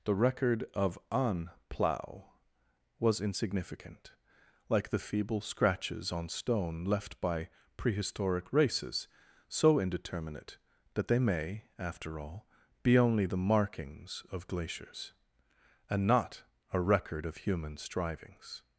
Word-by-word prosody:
The 105 - +2
record 125 +1 +3
of 100 -3 0
an 95 -10 0 0.2
plow - - -2 0.7
was 110 -3 +3
insignificant, 100 -2 -4 0.5
like - - +2
the - - +1
feeble 105 +1 -2
scratches 105 -3 0
on 85 -1 -4
stone 85 -5 -1
left 100 +1 -2
by 85 -1 -1 0.3
prehistoric 100 -4 -1
races, 145 -4 +2 0.4
so 155 -2 +6
indeterminate 85 -4 -5 0.4
that - - -1
they 120 +1 +5
may, 100 -1 0
after 80 -3 -7
all, 80 +8 -11 0.3
be 125 0 +8
only 115 -5 +5
the 95 - -3
markings 95 -4 0
of 95 -1 -7
glaciers, 85 -3 -6 0.8
and 100 -1 +1
not 120 0 +3 0.3
a 90 - +2
record 90 -5 +2
of 80 - -7
human 80 -7 -3
strivings. 80 +1 -6
95 Hz, 120 wpm, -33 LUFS, 85-110 Hz, 0.8 s, be